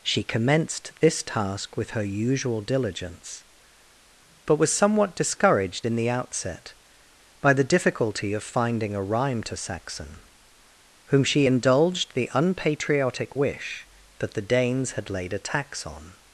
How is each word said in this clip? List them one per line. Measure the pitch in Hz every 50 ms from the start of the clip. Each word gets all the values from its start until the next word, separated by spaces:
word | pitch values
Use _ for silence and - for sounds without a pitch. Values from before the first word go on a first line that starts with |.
| _
She | - - 107 104
commenced | - - 117 113 131 147 165 160 - - - - - - -
this | - 160 - - -
task | - - 117 101 95 98 101 - - -
with | 127 107 -
her | - 117 104
usual | 101 98 104 113 123 135 131 - 127 117 110
diligence; | 101 101 131 135 123 101 87 - 92 87 85 - - - - - - - _ _ _ _ _ _ _ _ _ _ _ _ _ _ _ _ _ _ _
but | - 156
was | 151 160 147 -
somewhat | - 208 208 214 214 202 190 -
discouraged | - 156 - - - - 196 156 104 95 92 95 - -
in | 117 113
the | 117 117 117
outset | 123 127 123 - - - - 95 80 - - - - - _ _ _ _ _ _ _ _ _ _ _ _
by | - 139 135
the | 135 139
difficulty | 131 175 180 - 185 - - 123 110 101 - - 101 101
of | 107 -
finding | - - 127 117 117 117 110 110 104 104
a | 101 98
rhyme | 98 107 117 135 143 127 110 101
to | - 98
Saxon, | - - - 95 82 - - - - 78 71 80 80 - - _ _ _ - _ - - - _ _ _ _ _ _ _
whom | - 143 139 131
she | - - 147 139
indulged | 127 127 123 - 131 127 139 160 180 180 180 - - -
the | 131 117 - -
unpatriotic | 127 160 185 185 - - 160 151 - - - 151 143 135 127 - - 123 - -
wish | 131 143 113 - - - - - - - - - - - - - -
that | 110 104 -
the | 110
Danes | 104 101 123 123 127 123 127 131 131 127
had | - - 101 -
laid | 98 95 90 90
a | 104 98
tax | - - - 147 139 - - - -
on. | 80 71 71 78 87 - - _ _